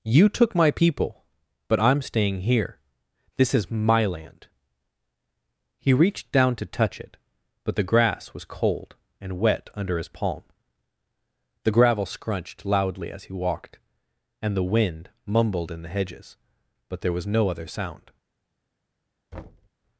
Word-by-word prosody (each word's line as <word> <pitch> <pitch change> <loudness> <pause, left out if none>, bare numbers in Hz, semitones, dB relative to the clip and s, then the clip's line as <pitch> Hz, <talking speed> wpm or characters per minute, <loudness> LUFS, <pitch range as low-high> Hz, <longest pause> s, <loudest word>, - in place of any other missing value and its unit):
You 145 - +7
took 235 0 +2
my 165 -3 +6
people, 170 -2 0 0.4
but - - +3
I'm 130 +6 +4
staying 100 -7 -1
here. 110 -5 0 0.6
This 130 -1 +3
is 110 -10 +1
my 110 0 +3
land. 80 -4 -9 1.3
He 135 - +3
reached 165 +10 +2
down 130 -2 +4
to - - -6
touch - - -1
it, - - -15 0.5
but - - -3
the 105 - +1
grass 115 +3 +2
was - - -10
cold - - -3 0.2
and 95 -2 -8
wet 110 +1 +1
under 95 -4 -2
his 85 - -7
palm. - - -4 1.2
The 110 - +4
gravel 115 -3 +5
scrunched 95 -1 -7
loudly 95 -3 -1
as 95 - -13
he - - -14
walked, 90 -1 -4 0.6
and 105 -2 -2
the 95 - +1
wind 90 -4 0 0.2
mumbled 100 -6 +1
in 85 0 -9
the 85 +4 -10
hedges, 95 -2 -5 0.5
but - - -8
there 90 - 0
was 90 +3 -4
no 105 -1 +2
other 85 -2 -6
sound. - - -8
105 Hz, 145 wpm, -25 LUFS, 90-120 Hz, 1.3 s, You